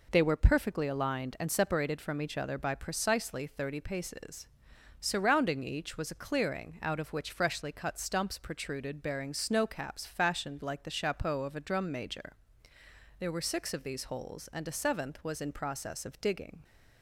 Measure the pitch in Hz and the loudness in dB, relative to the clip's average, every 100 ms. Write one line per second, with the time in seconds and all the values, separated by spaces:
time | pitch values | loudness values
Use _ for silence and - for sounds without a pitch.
0 | - 175 156 156 - 294 - 175 147 139 | 4 6 6 8 8 8 4 0 0 2
1 | 135 131 131 - 165 - 190 160 143 151 | 2 2 -2 -2 0 4 6 4 2 0
2 | - 147 151 - 135 139 135 135 - 160 | -2 -2 -2 -2 -2 -2 -2 -2 -4 0
3 | - 226 - 131 143 - 139 147 - 190 | 2 2 2 -4 -6 -4 -2 -2 -4 -4
4 | 170 - - - - - - - - - | -4 -10 -12 -14 -16 -20 -20 -20 -20 -6
5 | - 202 208 302 226 135 127 143 - - | 0 2 6 6 4 0 -2 -6 -6 -6
6 | 156 - - 285 180 - - 160 160 156 | -6 -6 0 2 2 0 -10 -6 -2 -2
7 | 156 156 - - 175 - 147 - 160 - | -2 -4 -6 2 2 2 -6 -4 -4 -4
8 | - 185 196 - - 160 - 139 139 147 | -2 0 0 -4 -8 -8 -4 -4 -4 -4
9 | 147 139 139 147 - 220 220 - 139 - | -2 -2 -4 -4 2 2 2 -2 -6 -8
10 | - - 175 175 151 143 143 143 - - | -10 2 2 2 -6 -6 -4 -4 -4 0
11 | 156 147 165 139 139 151 143 190 185 131 | 0 2 0 2 -2 -6 -2 0 0 -4
12 | 107 - - - - - - - - - | -6 -8 -10 -16 -20 -20 -20 -20 -20 -20
13 | - - 180 165 - 330 - 156 135 131 | -20 -6 -4 -2 0 -2 -2 -4 -4 -6
14 | - 127 - - - 160 160 - 294 175 | -4 -6 -6 -10 -8 -6 -6 0 0 0
15 | 165 - 160 151 147 - 147 143 - 82 | -2 -4 -6 -4 -4 -4 -4 -4 -6 -6
16 | - - 208 185 - 170 - - - - | -8 -2 0 0 -6 -14 -20 -20 -20 -20